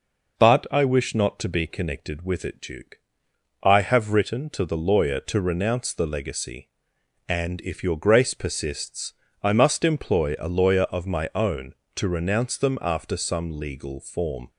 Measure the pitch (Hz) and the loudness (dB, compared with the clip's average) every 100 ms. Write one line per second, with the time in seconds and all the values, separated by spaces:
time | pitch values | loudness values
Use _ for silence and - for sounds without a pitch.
0 | _ _ _ _ 113 131 - 143 139 127 | _ _ _ _ 6 6 2 0 2 2
1 | - 110 101 - 98 87 82 - 85 71 | 2 0 0 0 -4 -2 -2 -4 -4 -4
2 | - 78 90 90 78 - - 64 - - | -8 -8 -4 -4 -4 -10 -16 -16 -18 -20
3 | _ _ _ _ _ _ 98 101 98 127 | _ _ _ _ _ _ 4 4 6 2
4 | 107 107 95 120 151 - 87 82 85 104 | 4 2 2 -4 -8 -6 -4 -2 2 2
5 | 76 67 - 107 90 87 104 123 - - | 2 -2 -2 -2 0 -2 -2 -2 -6 -4
6 | 80 73 71 - - 62 - _ _ _ | -4 -4 -6 -8 -10 -12 -18 _ _ _
7 | _ _ - 87 85 90 95 78 90 80 | _ _ -4 -2 -2 -4 -8 -4 -4 0
8 | 101 113 127 - 80 - 78 69 - - | 4 4 4 -4 -6 -4 -6 -8 -12 -12
9 | - _ _ _ 101 107 143 - 165 151 | -14 _ _ _ 2 4 4 4 0 0
10 | - 92 73 - 87 90 95 95 92 90 | 0 0 2 -2 -2 2 4 4 2 -2
11 | 90 82 80 98 110 73 65 _ _ - | -4 -4 -2 -2 -2 -4 -8 _ _ -4
12 | 98 87 87 107 123 - 135 131 85 80 | -2 0 0 0 -2 -2 -2 -2 -4 -4
13 | - 92 - 85 85 76 76 69 71 67 | -4 -6 -4 -4 -4 -6 -8 -8 -10 -10
14 | - - 85 64 62 | -8 -6 -4 -6 -10